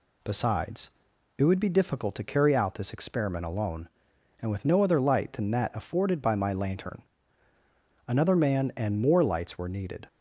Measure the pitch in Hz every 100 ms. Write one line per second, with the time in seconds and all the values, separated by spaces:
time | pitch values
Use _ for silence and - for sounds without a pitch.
0 | _ _ - 104 120 95 85 - - _
1 | _ _ _ - 143 185 202 175 185 143
2 | 104 - 107 143 147 135 98 - 95 -
3 | - 123 104 87 82 92 104 82 82 _
4 | _ _ _ _ 113 104 139 185 202 160
5 | 135 120 - - 104 120 117 107 - 175
6 | 196 170 120 104 98 95 98 95 - -
7 | _ _ _ _ _ _ _ _ _ _
8 | - 123 165 185 147 135 135 - 107 104
9 | 123 175 131 82 85 - 90 98 92 -
10 | - _